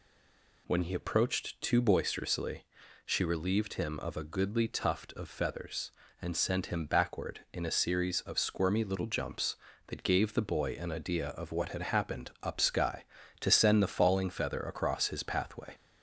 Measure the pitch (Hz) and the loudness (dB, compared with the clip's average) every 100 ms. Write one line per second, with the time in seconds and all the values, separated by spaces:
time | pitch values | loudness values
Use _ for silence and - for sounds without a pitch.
0 | _ _ _ _ _ _ - 87 85 90 | _ _ _ _ _ _ 0 0 2 -2
1 | - - 123 - - - - 120 117 90 | -4 -2 -2 -2 -6 -8 0 2 6 4
2 | 78 - - - 69 76 _ - - - | 2 -4 -4 -4 -4 -6 _ -20 -20 -20
3 | - - 87 85 87 98 107 - 80 76 | -6 0 2 2 2 2 0 -2 -2 -2
4 | 82 80 78 95 98 117 113 - 90 82 | -4 -6 -4 -2 0 0 0 0 0 0
5 | - - 90 - 82 - - - - _ | -6 -10 -10 -2 -2 -2 -8 -8 -10 _
6 | - _ 90 85 - 92 - 85 78 87 | -20 _ -4 -2 0 0 0 -2 2 2
7 | 85 - - - - 87 85 - - 90 | 2 -2 -6 -8 -10 -4 -2 0 0 2
8 | 90 87 - 82 - - 95 107 104 92 | 0 -2 -4 -4 -4 0 2 2 0 -2
9 | - - 65 - - - - - - - | -2 -2 -4 -4 -6 -6 -16 -20 -10 -6
10 | - 92 107 - 107 82 71 - 87 82 | 2 4 4 0 0 0 0 -2 -4 -4
11 | 78 87 73 - 82 82 85 87 85 110 | 0 0 0 -4 -4 -2 -2 -4 0 0
12 | - 64 - - 90 - - - 78 - | 0 -6 -8 -6 -6 -2 0 2 0 -2
13 | - - - - 98 - 110 107 92 - | -16 -20 -20 -6 2 6 8 6 4 4
14 | 90 95 92 - 73 67 - - 80 67 | 4 6 0 -2 -2 -2 -4 0 0 0
15 | - 76 - 78 - - - - _ _ | -2 -2 -2 -2 -2 -10 -12 -16 _ _